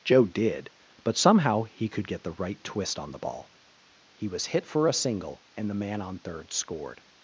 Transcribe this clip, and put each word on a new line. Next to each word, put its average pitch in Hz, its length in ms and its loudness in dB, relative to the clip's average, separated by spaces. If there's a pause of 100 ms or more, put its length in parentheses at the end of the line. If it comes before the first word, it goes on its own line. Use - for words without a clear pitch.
Joe 127 220 8
did, 92 460 -2 (320)
but 113 140 0
somehow 139 460 6
he 113 240 -6
could 107 200 -4
get 90 160 -8
the 87 80 -8
right 92 320 -6
twist - 360 -6
on 73 140 -10
the 67 60 -12
ball. 62 320 -10 (640)
He 107 120 -6
was 90 200 -6
hit 180 180 -2
for 156 220 2
a - 60 2
single, 92 480 -4 (140)
and 104 140 -4
the 101 40 -4
man 101 280 -4
on 92 160 -8
third 80 340 -12
scored. 76 500 -8 (220)